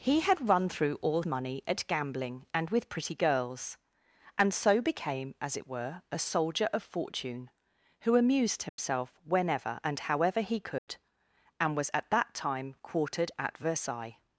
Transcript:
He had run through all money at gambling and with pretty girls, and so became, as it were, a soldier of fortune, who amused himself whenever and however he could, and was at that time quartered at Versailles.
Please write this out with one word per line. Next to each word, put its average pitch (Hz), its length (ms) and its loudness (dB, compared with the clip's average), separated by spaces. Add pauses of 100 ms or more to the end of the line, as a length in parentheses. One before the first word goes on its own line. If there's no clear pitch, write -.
He 294 180 4
had 311 280 2
run 185 180 6
through 147 360 0
all 160 220 2
money 131 420 -2
at - 200 -2
gambling 131 680 -4
and 165 160 0
with 226 220 0
pretty 160 240 -8
girls, 127 640 0 (580)
and 196 160 4
so 214 260 4
became, 135 640 -4
as 143 160 -4
it - 100 -10
were, 131 440 -6
a 170 80 -4
soldier - 520 0
of 214 120 -2
fortune, 127 680 -8 (520)
who 233 140 4
amused 240 480 4
himself - 600 -6
whenever 156 560 0
and 147 180 -2
however 165 420 2
he 220 180 -2
could, - 380 -8 (640)
and 156 160 2
was 143 160 -2
at - 160 -4
that - 240 2
time 135 480 -6
quartered 170 560 -2
at - 200 -6
Versailles. 123 600 -6 (200)